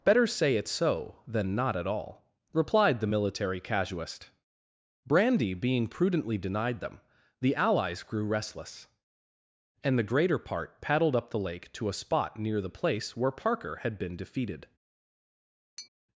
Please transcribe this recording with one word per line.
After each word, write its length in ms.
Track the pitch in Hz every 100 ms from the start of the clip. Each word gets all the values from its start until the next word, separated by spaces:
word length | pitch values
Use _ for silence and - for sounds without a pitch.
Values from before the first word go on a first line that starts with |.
"Better 220 | - 226
say 300 | 233 - 147
it 120 | 113 -
so 520 | - 165 87 - - -
than 260 | 110 95
not 220 | 104 127
at 100 | 92
all," 480 | 87 107 - - _ _ _
replied 480 | 156 156 220 202 120
the 120 | 107
military 480 | 107 101 - 98 92
casuist. 680 | - 107 92 87 82 - - _ _ _ _ _ _ _
Brandy 480 | 123 156 233 233 104
being 340 | 92 123 127 113
prudently 500 | - 185 170 110 107
denied 420 | 92 104 120 113
them, 220 | 82 - _ _ _ _
the 140 | 127
allies 480 | 143 196 175 92 87
grew 220 | - 107
restless; 640 | 104 107 - 80 78 - - _ _ _ _ _ _ _ _ _
and 160 | 143 127
the 100 | 101
greater 300 | 127 180 139
part 420 | - 87 78 _
paddled 360 | - 151 160 123
up 140 | -
the 80 | 110
lake 320 | 92 87 -
to 160 | - 107
a 40 |
spot 460 | - - 160 90 110
near 220 | 107 107
the 80 | 92
place 480 | - 170 107 - 117
where 140 | 127
Parker 460 | - 220 233 - 78
had 220 | 120 104
been 160 | 90
defeated. 540 | 87 98 - 113 76 - _ _ _ _ _ _ _ _ _ _ - - _ _